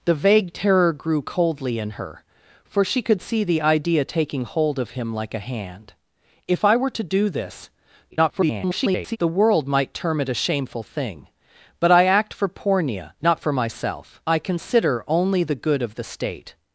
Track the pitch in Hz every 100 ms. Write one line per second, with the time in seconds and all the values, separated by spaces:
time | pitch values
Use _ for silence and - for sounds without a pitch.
0 | - 156 185 214 180 - 208 190 175 147
1 | 160 156 - - 170 143 131 113 107 104
2 | 85 80 _ _ _ _ _ 202 196 254
3 | - 196 - 226 180 160 156 156 160 160
4 | 143 170 151 139 120 165 156 135 117 127
5 | 113 110 110 107 104 120 95 92 110 _
6 | _ _ _ _ - 180 208 240 262 -
7 | 175 190 208 139 95 - - _ _ _
8 | _ - 160 - 165 107 185 - 233 113
9 | 87 226 170 170 220 185 135 139 139 -
10 | 170 156 131 123 - 143 131 120 110 -
11 | 123 80 69 _ _ _ - _ 170 175
12 | 185 196 214 - 190 - 202 190 151 98
13 | 76 _ 165 165 156 139 117 - 113 76
14 | - - - 160 - 175 - 240 170 120
15 | - 165 185 190 156 131 156 139 117 107
16 | 113 - 113 87 - - _